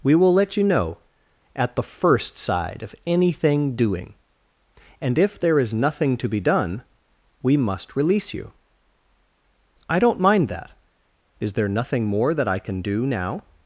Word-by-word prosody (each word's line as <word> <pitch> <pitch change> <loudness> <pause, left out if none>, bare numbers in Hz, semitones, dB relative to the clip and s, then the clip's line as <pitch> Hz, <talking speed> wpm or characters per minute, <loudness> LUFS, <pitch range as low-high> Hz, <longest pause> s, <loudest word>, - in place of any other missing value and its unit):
We 140 +3 +5
will 180 +2 +6
let 195 +2 +2
you 200 - +3
know 110 - +1 0.6
at - - -2
the - - -1
first - - +1
side - - -2
of - - -12
anything 155 -6 +2
doing 105 -7 -2 0.8
and 125 - -2
if 200 +4 +2
there 165 -4 +3
is 120 -5 -1
nothing 145 +3 +1
to - - -4
be 105 - -1
done 95 +3 0 0.6
we 135 +3 +3
must 105 -8 -3
release 190 +9 +1
you." - - -10 1.4
"I - - +2
don't 240 -4 +3
mind 190 -4 +5
that. - - -10 0.7
Is 105 -1 -4
there 105 0 0
nothing 115 +3 -2
more 105 +9 +1
that 140 -7 -1
I 95 0 0
can 95 -1 -7
do 100 +6 -2
now?" 100 -9 -3
135 Hz, 165 wpm, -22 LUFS, 105-175 Hz, 1.4 s, will